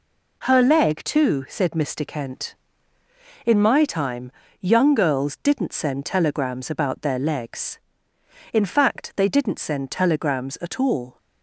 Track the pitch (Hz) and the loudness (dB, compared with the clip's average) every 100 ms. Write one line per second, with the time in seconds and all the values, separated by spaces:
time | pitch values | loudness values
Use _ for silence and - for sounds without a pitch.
0 | _ _ _ _ - 262 254 311 180 156 | _ _ _ _ 2 4 6 4 4 0
1 | - 302 311 139 135 - 180 165 147 - | -2 2 2 0 -4 -2 -2 0 -2 -4
2 | - 151 135 131 - _ _ _ _ _ | -6 -6 -6 -8 -12 _ _ _ _ _
3 | _ _ - - - 208 208 277 311 170 | _ _ -20 -6 2 4 4 4 2 0
4 | 139 123 123 _ _ _ 180 226 285 262 | -4 -4 -10 _ _ _ 2 4 4 4
5 | 175 135 143 - 277 285 190 - 147 135 | 4 2 -2 -2 -2 0 -4 -4 -4 -4
6 | 139 190 160 143 131 127 - 156 139 - | -2 0 0 0 -4 -4 -6 -2 -2 -2
7 | 147 127 147 143 117 - - - _ _ | -2 -2 -2 -4 -6 -12 -12 -14 _ _
8 | _ _ _ - - 220 202 - 269 - | _ _ _ -20 -2 -2 0 2 0 -2
9 | - - 196 277 277 - - 143 135 - | -12 -2 0 2 0 -6 -4 -4 -4 0
10 | 185 156 151 131 135 - 175 - 269 151 | 0 2 0 -2 -4 -8 -10 -2 -2 -2
11 | 123 _ _ _ | -6 _ _ _